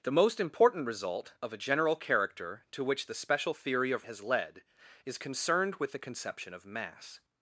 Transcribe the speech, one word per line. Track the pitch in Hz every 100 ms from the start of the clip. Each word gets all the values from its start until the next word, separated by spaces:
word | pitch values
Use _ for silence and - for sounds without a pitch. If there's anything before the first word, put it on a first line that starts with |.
The | -
most | 143 214 -
important | 175 - 226 185 127
result | 107 95 92 - -
of | 120
a | 107
general | - 143 160
character | 156 - 120 98 - 87 104 _
to | -
which | 131 135
the | -
special | 113 - 143 175
theory | 151 143 127 131
of | 123
has | 117 104
led | 104 123 80 - _ _ - -
is | - 123
concerned | 143 131 - 175 190 185
with | 139
the | 135
conception | - 117 101 - -
of | 90
mass. | 95 113 92 - - - _ _